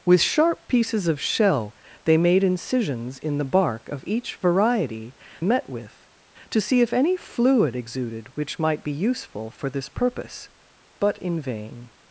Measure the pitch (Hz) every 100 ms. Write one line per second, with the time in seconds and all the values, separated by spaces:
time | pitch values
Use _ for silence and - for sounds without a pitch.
0 | - 175 - - 330 339 - 247 226 220
1 | 170 147 - - 208 135 107 - - -
2 | - 160 175 185 190 180 - 254 180 120
3 | 120 131 156 147 139 185 160 113 - 139
4 | - 226 - - 180 175 220 240 131 113
5 | 113 - - - 175 240 - 123 104 -
6 | _ _ _ - - 220 - 247 233 247
7 | 311 370 - - 247 269 147 123 117 131
8 | 120 113 110 - 147 - 160 151 147 143
9 | 208 247 - 107 110 - 139 135 - -
10 | 247 - - - - _ _ _ _ _
11 | 208 - 180 170 131 107 107 123 120 _
12 | _